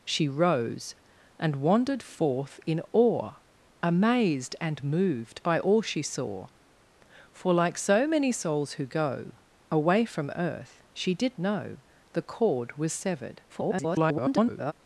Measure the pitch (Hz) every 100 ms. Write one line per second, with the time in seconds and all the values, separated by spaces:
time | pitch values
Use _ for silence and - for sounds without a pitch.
0 | - - 147 139 175 143 117 117 - -
1 | _ _ - - 160 139 147 214 254 269
2 | - - 156 127 139 - - 160 - 208
3 | 240 156 - - _ _ _ _ 170 170
4 | 220 247 208 139 123 - 165 139 139 156
5 | 190 123 117 - 175 165 185 220 - 160
6 | 143 - 123 98 - _ _ _ _ _
7 | _ - - - 185 175 170 - - 202
8 | 294 311 269 233 175 151 143 - 131 156
9 | 151 120 - - _ _ _ 156 151 202
10 | 233 - 143 - 170 - 131 - _ -
11 | - 180 254 - 185 202 110 120 _ _
12 | _ 170 - - 220 127 120 - 160 -
13 | 196 160 104 - - - - - 156 165
14 | 160 147 131 143 233 - 127 -